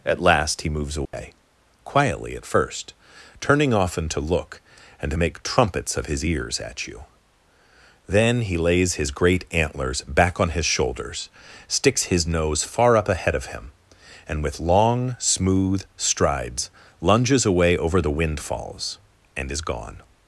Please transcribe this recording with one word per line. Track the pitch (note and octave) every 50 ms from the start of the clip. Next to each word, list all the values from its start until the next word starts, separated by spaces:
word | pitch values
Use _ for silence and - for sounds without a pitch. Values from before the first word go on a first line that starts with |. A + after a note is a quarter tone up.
| _
At | - E2 D2
last | E2+ F2+ E2 D2+ D2+ - - -
he | - D#2+
moves | D2+ D2+ D2 C#2+ D2+
away, | D2+ C#2 - - - - - - _ _ _ _ _ _ _ _ _ _
quietly | - - C#3 C#3+ A#2 C#2+ G#1 A1+ A#1+ B1
at | A#1+ -
first, | - - G2 C2+ - - - - - - _ _ - - - - - _ -
turning | - - C#3+ D3 D3+ C3+ A#2
often | G#2 F#2 F2 - F2 D#2+ D#2
to | - -
look | C#2+ D#2 F2+ E2 - _ - - _ _ - - - - - _
and | - -
to | -
make | E2+ E2+ D#2 - -
trumpets | _ - - - B2 F#2+ - B1 - - -
of | C2 A#1+
his | - D#2 C#2+ E2+
ears | E2+ E2 C2+ A#1+ A1 - -
at | G#1+ - - - -
you. | - - - - _ _ _ _ _ _ _ _ _ _ _ _ _ _ _ - - _ _ _
Then | - F2 G#2 A2+ A#2 A#2+ B2
he | A#2 F#2+ F2+
lays | E2 E2 E2+ F2 F2+ F#2 F2 -
his | - D2 D2
great | D2 - F2+ F2+ F#2 F2+ - -
antlers | - E2+ D#2 D2 - D2+ C2 C2 C#2 -
back | - - D2 F2 F2+ F2+ - -
on | G2 F2
his | D#2 E2+ D2+
shoulders, | - - - D2 B1 B1 - - - - - - - _ - - - - - -
sticks | - - - - C3+ B2 - -
his | - F#2+ F2 D#2+
nose | E2 E2 E2 D#2 D#2 D2+ D2+ -
far | - - - A#2+ A#2+ A#2
up | G#2+ G2 -
ahead | F#2+ - - - -
of | C2+ -
him, | - - A1 A1 C2 _ _ _ _ - _ - - - - -
and | - D#2 D2+
with | D2 C#2+ - -
long, | D#2 E2+ F2+ G2+ A2 A#2 A#2+ B2 B2 B2+ B2 -
smooth | - - - - F#2 F#2+ F#2+ F#2+ F#2+ F#2+ F#2+ F#2+ - - _
strides | - - - - - F2+ D2+ C#2+ C2+ A#1+ A#1+ B1 - - - _ - - - _ _
lunges | E2 F2+ G2+ A#2 B2+ A#2 C#3 B2+ -
away | G#2+ F2+ F2 F2 F2 F2
over | - - E2 E2+ F#2
the | D#2 D#2+
windfalls | C#2+ D2+ E2 D#2 D2+ C#2+ - - A#1+ A1+ G#1+ G1+ - - - - - - _ _ _ _ _ _ _
and | - C2+ C2+
is | C#2+ C#2+
gone. | - - B1+ A#1 A1 - - F2 - _ _ _ _